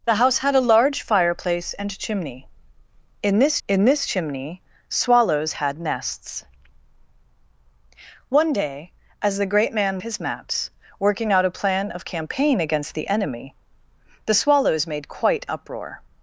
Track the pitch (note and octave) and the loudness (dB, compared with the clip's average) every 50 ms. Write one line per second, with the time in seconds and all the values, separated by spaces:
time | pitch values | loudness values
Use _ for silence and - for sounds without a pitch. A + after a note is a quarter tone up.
0 | - - G#3+ G#3 A#3+ C4 B3+ - C4 C#4 C#4 C4 B3+ A#3 A3 A3 B3 D4 C#4 - | 0 0 2 4 2 2 2 0 0 2 2 2 4 6 6 6 6 4 0 -4
1 | - - A3 F#3+ F3 F3 F3 - - F3+ F3 F3 - - - - G3+ G3+ G3 - | -2 0 2 2 4 2 0 -2 -2 -2 -2 -2 -4 -8 -8 -8 -8 -8 -8 -8
2 | - - G#3+ G3 E3+ C#3 B2 C3 C3 - - - _ - - - - _ _ - | -6 -4 -4 -4 -4 -6 -8 -12 -16 -20 -20 -20 _ -20 -20 -20 -20 _ _ -20
3 | _ _ _ _ - G#3 G3 G#3 B3+ D4+ - - _ - G3+ F#3+ G3 A#3+ D4 C#4+ | _ _ _ _ 0 2 4 4 4 4 2 -4 _ 0 2 4 4 4 4 2
4 | - - - F#3+ E3 D3+ C#3 C3+ C3 D3+ F3+ - _ _ _ _ _ _ - - | -2 -4 -4 -4 -4 -4 -6 -6 -8 -8 -10 -12 _ _ _ _ _ _ -6 -4
5 | - A#3+ B3 A#3+ A#3 F#3+ D#3 D3 D#3 D#3 - - D3+ C#3 C#3 D#3 E3+ D#3 C3 B2 | 2 4 4 4 4 4 2 0 0 -4 -4 -2 -2 -2 -2 -2 -4 -4 -4 -4
6 | A#2+ - - - - - - - - - - - - - _ - - _ _ _ | -6 -8 -10 -10 -14 -14 -14 -14 -16 -18 -20 -20 -20 -20 _ -20 -20 _ _ _
7 | - _ _ _ _ _ _ _ _ _ _ _ _ _ _ _ _ _ - - | -20 _ _ _ _ _ _ _ _ _ _ _ _ _ _ _ _ _ -20 -20
8 | - - - - _ _ B3 D4 D#4+ E4 C#4 G#3 E3 C#3+ C#3 C#3+ E3 - _ _ | -20 -20 -20 -20 _ _ 2 2 4 4 0 0 -2 -4 -6 -10 -14 -16 _ _
9 | _ _ _ _ - G#3 G3 G3+ G3+ F#3+ G3+ G#3 A3 A3+ - A3 G3+ G3 G3 F#3 | _ _ _ _ -2 -2 0 0 -2 2 4 2 2 2 0 0 -2 0 -2 -4
10 | F#3+ A#3 A3 - E3 C#3 A#2+ B2 - - - - - - _ _ _ - - _ | -6 -8 -8 -6 -4 -6 -6 -6 -8 -8 -6 -6 -6 -8 _ _ _ -20 -8 _
11 | G3 G#3 G3+ - A3+ G#3+ G3 F#3 F#3 F#3 - - - G3 F#3 F#3+ G3+ G#3 - F3+ | 0 0 0 0 0 2 2 2 2 0 -2 -2 -2 0 0 0 -2 -4 -6 -10
12 | - - - E3 D#3+ D#3 - - C#4+ D4+ C4+ G3 E3 C#3+ D#3+ D3 D3 - - E3 | -10 -8 -6 -6 -6 -6 -2 0 2 2 2 2 2 0 0 -2 -2 -4 -6 -6
13 | - - G3 A3 G3+ D3+ A#2+ A#2+ B2+ C#3 _ _ _ _ - _ _ _ _ _ | -2 -2 -2 0 0 -2 -4 -8 -10 -14 _ _ _ _ -20 _ _ _ _ _
14 | _ _ - _ _ - G#3 - - C#4+ D4 C#4+ B3+ F#3+ D#3+ D#3 D3+ E3+ D3+ D3 | _ _ -20 _ _ 0 0 2 4 4 4 4 4 2 0 0 -2 -4 -6 -8
15 | C#3 - - - - G#3 E3+ D3+ - - D#3 D3+ _ - C3 A2 F2 D2 D#2 - | -8 -10 -8 0 2 2 2 2 -2 -8 -8 -8 _ -10 -10 -8 -8 -10 -12 -14
16 | - - _ _ | -18 -20 _ _